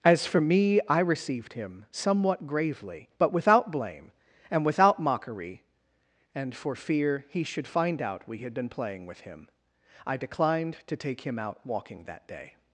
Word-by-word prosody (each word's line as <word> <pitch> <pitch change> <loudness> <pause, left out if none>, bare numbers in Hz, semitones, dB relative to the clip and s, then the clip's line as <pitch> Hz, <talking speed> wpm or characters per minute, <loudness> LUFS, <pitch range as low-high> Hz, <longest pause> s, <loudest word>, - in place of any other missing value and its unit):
As 170 -1 +7
for 180 - +3
me, 200 +6 +5
I - - +4
received 150 -9 -1
him 100 -3 -11
somewhat 195 -4 +1
gravely, 150 0 -4
but 170 -1 +3
without 210 +7 +6
blame - - -7 0.4
and 160 -2 +1
without 190 +6 +6
mockery, 110 - -4 0.7
and 130 -3 -6
for 145 -3 -5
fear 145 -1 -1
he 165 +3 -3
should 150 -5 -6
find 165 0 0
out 95 -2 -6
we 115 -1 -9
had 120 0 -10
been 125 -2 -5
playing 95 -4 -7
with 90 - -15
him, - - -17 0.6
I 135 - -2
declined 160 +4 -1
to 155 - -5
take 135 -3 -7
him 130 -5 -5
out 105 -2 -7
walking - - -7
that - - -15
day. - - -14
150 Hz, 170 wpm, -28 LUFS, 125-170 Hz, 0.7 s, As